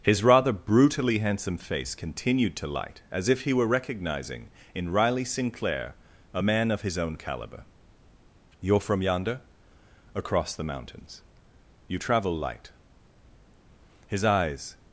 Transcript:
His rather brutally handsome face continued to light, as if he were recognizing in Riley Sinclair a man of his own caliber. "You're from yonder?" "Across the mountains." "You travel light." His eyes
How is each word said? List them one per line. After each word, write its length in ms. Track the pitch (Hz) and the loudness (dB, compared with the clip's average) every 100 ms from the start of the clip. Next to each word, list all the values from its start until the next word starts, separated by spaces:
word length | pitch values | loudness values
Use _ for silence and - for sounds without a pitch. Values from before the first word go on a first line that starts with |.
His 220 | - 101 | 4 4
rather 280 | 113 127 131 | 6 6 6
brutally 680 | 101 - 113 143 143 127 110 | -4 4 6 6 4 -2 0
handsome 380 | 107 101 - 87 | 0 -2 -4 -6
face 360 | - 78 64 | -4 -6 -6
continued 600 | - 85 78 127 131 107 78 | -8 -8 -4 0 2 0 -2
to 100 | 76 | -6
light, 340 | 69 - - - | -6 -8 -14 -8
as 180 | 95 95 | -4 0
if 120 | 127 | 0
he 120 | 147 | 2
were 140 | 127 113 | 0 2
recognizing 840 | 127 127 113 87 71 65 60 57 - - | 0 -2 -6 -4 -4 -8 -12 -14 -20 -12
in 180 | 92 87 | -8 0
Riley 340 | 95 117 127 | 2 2 2
Sinclair 720 | 127 - 123 - 101 69 62 - - - - | -4 -4 -4 -2 -4 -4 -6 -14 -20 -20 -8
a 80 | 95 | -2
man 320 | 101 110 113 | 2 2 2
of 120 | 104 | 0
his 140 | 101 87 | -2 -2
own 200 | 82 78 | -4 -6
caliber. 480 | - 64 57 - - - - - - - - _ _ _ | -8 -8 -10 -16 -20 -20 -20 -20 -20 -20 -20 _ _ _
"You're 240 | 95 101 | 2 2
from 180 | - 98 | 4 0
yonder?" 380 | 95 90 95 127 - - - - - - - | 2 0 -2 -6 -12 -20 -20 -20 -20 -20 -10
"Across 400 | 101 - 92 80 | -8 0 0 0
the 80 | - | -6
mountains." 600 | 78 67 60 - - - - - _ - - - - | -6 -6 -10 -16 -18 -20 -20 -20 _ -20 -20 -20 -8
"You 100 | 90 | -6
travel 340 | - 117 98 | 0 0 0
light." 380 | 82 67 58 - - _ - - _ - - - - - - - - - | -4 -6 -8 -18 -20 _ -20 -20 _ -20 -20 -20 -20 -20 -20 -20 -20 -6
His 160 | 101 | 0
eyes 540 | 107 101 82 69 - - - | 2 4 2 -4 -12 -18 -20